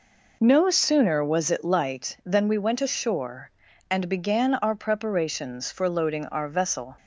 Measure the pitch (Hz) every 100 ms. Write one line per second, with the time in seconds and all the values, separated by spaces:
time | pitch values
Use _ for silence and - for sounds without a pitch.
0 | _ _ _ _ 226 277 370 349 - 302
1 | 208 151 147 160 160 170 170 180 139 131
2 | - - 180 202 208 214 202 240 269 -
3 | 240 175 123 127 135 _ _ _ _ 190
4 | 180 185 185 214 254 269 220 214 214 214
5 | 220 190 160 - 135 123 131 - 185 170
6 | 160 151 151 151 147 165 185 - 123 139